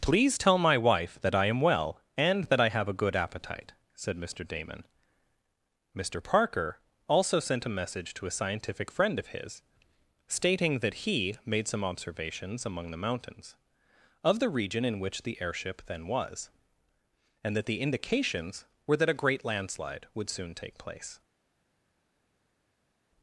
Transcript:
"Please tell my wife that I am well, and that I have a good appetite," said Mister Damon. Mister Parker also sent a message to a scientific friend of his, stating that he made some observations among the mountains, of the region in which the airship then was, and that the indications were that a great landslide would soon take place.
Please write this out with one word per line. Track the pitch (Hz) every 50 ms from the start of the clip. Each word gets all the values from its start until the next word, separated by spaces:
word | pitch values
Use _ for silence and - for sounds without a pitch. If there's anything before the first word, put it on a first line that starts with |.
"Please | - - 147 208 262 285 - -
tell | - 196 185
my | 185 170 160 147 123
wife | 113 120 107 85 85 - - -
that | - 95 95
I | 98 98
am | 104 113 127
well, | 143 175 143 85 78 78 - - _ _ _
and | - 147 175 190 202 170
that | - 135 123
I | 120 110
have | 110 113 104 98
a | 95 -
good | 107 98 90
appetite," | 92 85 - - 87 - - - - - - - _ _ _ _
said | - - 107 92
Mister | 87 87 - - - 87
Damon. | - 82 80 78 76 73 71 - _ _ _ _ _ _ _ _ _ _ _ _ _ _ _ _ _ _ _ _ _ _
Mister | 95 92 - - 85
Parker | - - - 202 226 - - 92 82 78 - _ _ _ _ _ _
also | - 147 180 190 - - 165
sent | - - 135 123 -
a | 123 104
message | 95 90 - - 92 87 - -
to | - 98
a | 90 -
scientific | - 107 98 104 110 - - 95 - 101 -
friend | - - 185 214 170 -
of | -
his, | - - - - - - - _ _ _ _ _ _ _ _ _ _ _ _ _
stating | _ - - - 180 185 - 175 160 143 120
that | 120 107 - - -
he | - 202 127 92 92 110 - _
made | 113 110 107 107
some | - - 107 98
observations | 92 87 - - 87 82 - 80 80 - - 95 92 110 123 -
among | 95 90 87 85 82
the | 82 85 95
mountains, | 113 123 120 - - - - - - - _ _ _ _ _ _ _ _ _ _ _ _ _ -
of | 160 196 226
the | 277 233
region | 151 123 101 95 101 113 123
in | 123 107 98
which | 95 98 - -
the | - 127 - -
airship | 92 87 85 - - 95 95 - -
then | - 92 82 80
was, | 87 117 131 95 - - - - - _ _ _ _ _ _ _ _ _ _ _ _ _ _ _ _ _ _
and | - 107 104
that | 107 104
the | - 110 90
indications | 131 151 131 - - - 226 269 262 - - 90 80 87 - - - _ _ _ _
were | - 151
that | 147 160 160
a | 160 135
great | 143 135 135 131 -
landslide | 120 107 101 95 92 - - 78 71 69 - - - _
would | 110 104 -
soon | - - 92 85 82
take | - - - _ -
place. | - - - - - - - - _ _ _ _ _ _ _ _ _ _ _ _ _ _ _ _ _ _ _ _ _ _ _ _ _ _ _ _ _ _ _ _ _ _ _ _ _ _ _ _